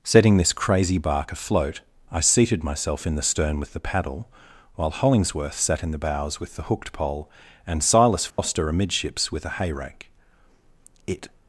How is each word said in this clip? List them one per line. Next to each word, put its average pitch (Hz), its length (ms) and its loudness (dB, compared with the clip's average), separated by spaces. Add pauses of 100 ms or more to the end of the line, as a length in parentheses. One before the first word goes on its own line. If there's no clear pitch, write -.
Setting 107 340 8
this 87 160 4
crazy 92 440 2
bark 76 340 -2
afloat, 80 520 -2 (280)
I 80 120 -2
seated 113 420 2
myself 73 420 -4
in 80 100 -2
the 73 60 -2
stern 76 380 0
with 73 140 -8
the - 80 -10
paddle, 80 480 -4 (460)
while 80 160 -2
Hollingsworth 98 680 0
sat - 240 0
in 80 80 -4
the 76 60 -6
bows 73 420 -4
with - 160 -12
the 78 80 -10
hooked - 300 -6
pole, 73 360 -6 (380)
and 80 160 -2
Silas 113 420 4
Foster - 440 -4
amidships 85 600 -2
with - 160 -8
a - 120 -10
hay 87 160 -4
rake. - 360 -12 (960)
"It - 220 -8 (200)